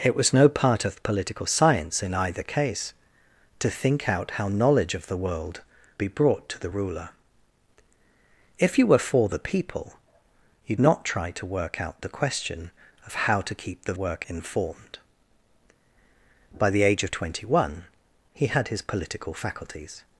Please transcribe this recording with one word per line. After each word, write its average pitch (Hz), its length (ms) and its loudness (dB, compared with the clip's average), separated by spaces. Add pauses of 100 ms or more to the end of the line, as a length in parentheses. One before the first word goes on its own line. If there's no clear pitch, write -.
It 123 120 4
was 131 180 2
no 139 160 10
part 127 340 4
of - 200 -4
political 101 420 -2
science 98 560 2
in 92 140 -2
either 92 260 -2
case - 520 -4 (640)
to 113 100 0
think - 400 0
out 92 220 -2
how 104 160 -4
knowledge 104 480 4
of 87 100 -10
the 95 120 -4
world 85 440 -4 (360)
be 101 100 -2
brought 135 400 2
to - 120 -12
the 87 100 -8
ruler. 87 420 -6 (1500)
If - 180 4
you 262 80 8
were 156 200 6
for 113 240 4
the - 100 -2
people - 560 -4 (720)
you 110 120 0
not 151 260 4
try 87 260 -4
to - 140 -10
work 90 340 -6
out 82 220 -8
the - 140 -10
question 82 560 -4 (340)
of - 240 -2
how 101 120 2
to - 140 -8
keep - 280 -12
the 98 100 -4
work 90 340 -6
informed. - 720 -6 (1600)
By 104 100 2
the 101 140 2
age 101 220 4
of 92 60 -6
twenty 82 360 -8
one 87 380 0 (500)
he 143 120 0
had 120 200 0
his 110 140 -4
political - 520 -6
faculties. - 680 -10 (180)